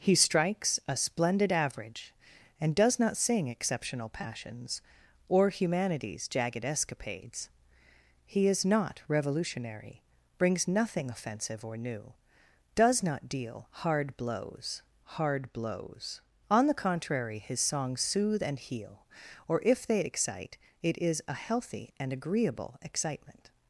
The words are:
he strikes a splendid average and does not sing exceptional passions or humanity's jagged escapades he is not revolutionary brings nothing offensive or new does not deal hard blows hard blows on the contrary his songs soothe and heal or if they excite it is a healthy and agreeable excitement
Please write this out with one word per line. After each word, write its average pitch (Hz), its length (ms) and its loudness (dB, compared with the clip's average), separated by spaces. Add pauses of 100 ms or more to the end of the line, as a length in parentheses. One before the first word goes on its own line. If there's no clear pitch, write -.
he 190 120 8
strikes - 720 4
a 135 100 -2
splendid 185 540 2
average 131 640 -2 (440)
and 156 140 2
does 220 240 6
not 226 180 2
sing 208 320 0
exceptional 120 600 -4
passions 120 720 -10 (480)
or 190 220 6
humanity's 170 760 0
jagged 120 380 0
escapades 113 840 -6 (760)
he 196 220 2
is 190 180 2
not 196 420 2
revolutionary 139 920 -2 (380)
brings 180 280 4
nothing 180 440 0
offensive 110 520 -8
or 113 140 -8
new 117 360 -8 (600)
does 240 300 6
not 143 260 -2
deal 117 400 -8
hard 147 480 -2
blows - 640 -6 (220)
hard 139 500 -2
blows - 680 -8 (300)
on 240 160 6
the 294 80 4
contrary 135 640 -2
his 123 220 -6
songs 131 420 -2
soothe 208 400 2
and 139 160 -2
heal 104 480 -10 (420)
or 165 160 2
if 247 220 4
they 214 140 2
excite - 580 -4 (240)
it 165 160 0
is 165 280 0
a 143 60 -4
healthy 127 680 -6
and 135 140 -4
agreeable 147 680 0
excitement - 680 -6 (200)